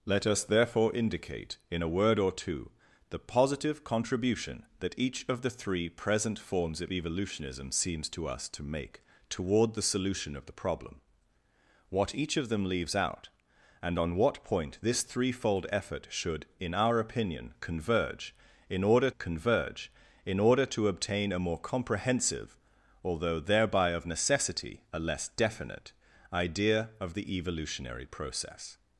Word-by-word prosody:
Let 100 Hz, -1 st, +2 dB
us 105 Hz, -2 st, +4 dB
therefore 115 Hz, 0 st, +4 dB
indicate 115 Hz, -2 st, -3 dB
in 85 Hz, -1 st, -2 dB
a 80 Hz, -, -1 dB
word 105 Hz, +6 st, +5 dB
or 95 Hz, -2 st, +4 dB
two -, -, -6 dB, 0.4 s
the -, -, -6 dB
positive 140 Hz, +4 st, +2 dB
contribution 115 Hz, -, -1 dB
that 90 Hz, -, -4 dB
each 125 Hz, 0 st, -1 dB
of 125 Hz, -1 st, -1 dB
the 130 Hz, -, +1 dB
three 95 Hz, -8 st, -3 dB
present 105 Hz, +5 st, 0 dB
forms 85 Hz, -3 st, -2 dB
of 85 Hz, -, -6 dB
evolutionism 80 Hz, -7 st, -4 dB
seems 80 Hz, -2 st, +1 dB
to -, -, -6 dB
us -, -, -5 dB
to -, -, -10 dB
make 75 Hz, -2 st, -8 dB, 0.3 s
toward 110 Hz, +4 st, +3 dB
the 105 Hz, -, -2 dB
solution 95 Hz, -8 st, +1 dB
of 70 Hz, -, -12 dB
the -, -, -15 dB
problem, 75 Hz, -, -5 dB, 0.9 s
what 100 Hz, +1 st, +1 dB
each 145 Hz, +2 st, 0 dB
of 150 Hz, -8 st, 0 dB
them 105 Hz, -4 st, +1 dB
leaves 90 Hz, -4 st, -1 dB
out, -, -, -1 dB, 0.5 s
and 85 Hz, 0 st, -2 dB
on 85 Hz, +1 st, +1 dB
what -, -, +3 dB
point -, -, -2 dB
this 120 Hz, +2 st, +3 dB
threefold 125 Hz, -6 st, 0 dB
effort -, -, -3 dB
should, 80 Hz, -3 st, -3 dB
in 90 Hz, -2 st, -4 dB
our 115 Hz, +4 st, +4 dB
opinion, 110 Hz, -, -3 dB
converge 80 Hz, -2 st, -1 dB, 0.4 s
in 95 Hz, 0 st, 0 dB
order 125 Hz, +5 st, +6 dB
converge 85 Hz, -3 st, 0 dB, 0.4 s
in 95 Hz, 0 st, 0 dB
order 125 Hz, +5 st, +7 dB
to 110 Hz, -4 st, +1 dB
obtain 100 Hz, +2 st, 0 dB
a 90 Hz, -, -1 dB
more 85 Hz, -2 st, -1 dB
comprehensive, 125 Hz, 0 st, 0 dB, 0.4 s
although 85 Hz, -2 st, -1 dB
thereby 100 Hz, 0 st, +4 dB
of 85 Hz, 0 st, -3 dB
necessity 80 Hz, -2 st, +1 dB
a -, -, -4 dB
less 80 Hz, 0 st, -2 dB
definite, -, -, -2 dB, 0.4 s
idea 105 Hz, +6 st, +2 dB
of 90 Hz, -4 st, -6 dB
the 100 Hz, -1 st, -5 dB
evolutionary 75 Hz, -8 st, -5 dB
process. -, -, -7 dB
100 Hz, 150 wpm, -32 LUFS, 85-115 Hz, 0.9 s, order